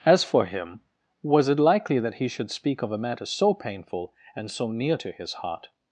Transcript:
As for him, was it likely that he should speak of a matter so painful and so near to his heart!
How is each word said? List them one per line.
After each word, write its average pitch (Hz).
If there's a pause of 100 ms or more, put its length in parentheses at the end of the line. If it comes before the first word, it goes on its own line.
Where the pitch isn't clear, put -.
As 180
for 117
him, 90 (420)
was 147
it 143
likely 160
that 113
he 127
should 113
speak -
of 107
a 107
matter 120
so 202
painful 95 (200)
and 107
so 117
near 135
to 101
his -
heart! - (220)